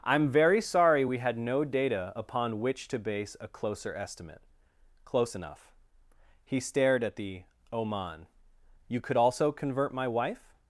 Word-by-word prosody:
I'm 145 +2 +4
very 160 - +6
sorry 170 -9 +5
we 125 -1 -1
had 120 -1 -2
no 125 +6 0
data 130 -9 -1
upon 115 -1 -4
which 130 +1 -2
to 130 - -3
base 105 -1 -5
a - - -10
closer - - -6
estimate." - - -11 0.6
"Close 120 -2 0
enough." 80 -6 -13 0.7
He 130 0 -2
stared 130 -1 +3
at - - -3
the 95 -4 -10 0.3
Oman. 100 -8 -5 0.6
"You 125 +1 -2
could 135 +2 -4
also 125 +5 +4
convert 140 -2 -2
my 130 0 -3
wife?" 120 0 -3
125 Hz, 150 wpm, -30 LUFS, 110-135 Hz, 0.7 s, very